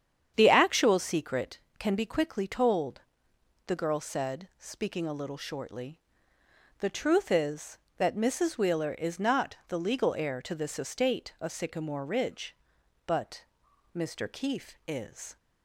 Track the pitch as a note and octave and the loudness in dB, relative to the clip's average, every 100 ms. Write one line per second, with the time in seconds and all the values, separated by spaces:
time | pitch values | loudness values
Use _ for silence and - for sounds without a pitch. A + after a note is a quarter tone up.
0 | _ _ _ - A3 A3+ D#4+ - B3 F#3 | _ _ _ 8 10 10 6 6 6 4
1 | - E3 - B2+ - - _ _ G#3+ G3 | 2 -2 0 -4 -4 -12 _ _ -2 0
2 | A3 - D#4+ - G3 - B3 F#3+ C#3 - | 0 0 -2 -2 -4 2 2 4 -2 -10
3 | _ _ _ _ _ _ - E3+ D#3+ D3+ | _ _ _ _ _ _ -6 -2 0 -2
4 | - D3+ C3 C3+ F#3+ _ - - G#3 F#3 | -2 -4 -4 -6 -12 _ -18 -6 -6 -4
5 | E3 D3 C#3 C#3 - C#3+ B2+ A#2 B2+ D#3+ | -4 -4 -6 -8 -8 -8 -8 -10 -12 -14
6 | _ _ _ _ _ _ _ _ G3 - | _ _ _ _ _ _ _ _ -4 -2
7 | D4+ F4+ - F3 D3 D3+ - - _ _ | 2 2 4 2 2 -6 -14 -20 _ _
8 | F3+ G#3 A#3 - E4+ - F#3+ D#3+ D3+ - | 0 2 0 2 -2 2 2 2 0 -2
9 | E3+ E3+ G#3 C4+ - - - F3 F3 B3+ | -4 0 2 2 0 -10 -6 -4 -2 0
10 | F#3 - D3+ B2+ - D#3+ D3+ - C3 - | 0 0 -4 -4 -6 -6 -6 -6 -8 -2
11 | B3+ A3 - _ D#3+ - E3 E3 D#3 C#3+ | 0 0 -8 _ -10 -6 -8 -6 -6 -6
12 | C#3 A3+ G3 - - _ _ _ _ _ | -4 -2 -2 -6 -16 _ _ _ _ _
13 | - D#3+ G#2+ - _ _ _ _ _ F3 | -2 -2 -2 -16 _ _ _ _ _ -6
14 | D#3+ - A#2 - C4+ A3 - - - C#3 | -6 -4 -8 -4 -4 -4 -8 -16 -8 -8
15 | G#2+ - - - _ _ | -8 -14 -16 -18 _ _